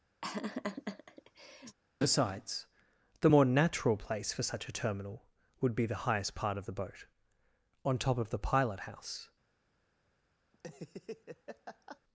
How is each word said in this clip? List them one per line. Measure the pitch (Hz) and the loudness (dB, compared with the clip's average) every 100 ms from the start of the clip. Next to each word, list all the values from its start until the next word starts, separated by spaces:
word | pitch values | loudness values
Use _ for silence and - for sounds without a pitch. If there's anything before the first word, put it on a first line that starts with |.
| _ _ - 208 214 - 202 196 - 196 - - - - - - 240 _ _ _ | _ _ -8 -6 -6 -6 -6 -6 -10 -12 -18 -20 -20 -20 -20 -18 -20 _ _ _
Besides, | 131 - 110 98 - - - _ _ _ _ _ | 2 4 2 -2 -8 -10 -10 _ _ _ _ _
the | 160 | 8
more | 147 | 8
natural | 131 131 170 - 123 104 | 8 6 4 2 0 0
place | - 107 101 | -2 -6 -4
for | - | -4
such | 117 113 - | -4 -4 -6
a | |
terminal | - 117 98 101 107 _ _ _ _ | -4 -2 -2 -6 -12 _ _ _ _
would | 131 | 0
be | 117 | 2
the | 113 104 - | 0 0 0
highest | 107 98 | 0 -2
part | - 107 98 | -4 -2 -2
of | |
the | 92 95 | -6 -6
boat, | 92 - - _ _ _ _ _ _ _ | -8 -8 -20 _ _ _ _ _ _ _
on | 139 127 | -2 0
top | 135 120 | 2 0
of | 110 | 0
the | 120 | -2
pilot | - 135 123 98 - | 2 2 2 -2 -10
house. | 104 - - - _ _ _ _ _ _ _ _ _ _ _ _ _ 160 - 165 - - - - - - 226 - - - 277 _ | -12 -12 -12 -14 _ _ _ _ _ _ _ _ _ _ _ _ _ -20 -14 -14 -14 -14 -14 -14 -16 -14 -16 -16 -18 -18 -20 _